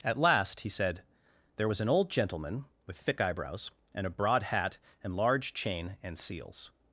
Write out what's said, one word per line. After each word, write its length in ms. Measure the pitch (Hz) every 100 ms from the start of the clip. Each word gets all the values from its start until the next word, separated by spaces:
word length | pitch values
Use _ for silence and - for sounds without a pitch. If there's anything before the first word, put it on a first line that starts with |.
At 140 | - 117
last, 440 | 170 127 95 -
he 80 | 104
said, 340 | - 95 87 - _ _ _ _ -
"There 120 | 107
was 140 | 104
an 80 | 110
old 220 | 170 190
gentleman, 540 | - 101 85 76 117 135 _ -
with 100 | 90
thick 240 | - 135
eyebrows, 500 | 95 85 69 90 - _ _
and 140 | 101 95
a 40 |
broad 340 | 85 101 123
hat, 340 | 107 107 92 - - _
and 140 | 101 90
large 360 | 113 135 -
chain 440 | - - 87 87 95
and 160 | 95 82
seals." 520 | - 85 55 - - _ _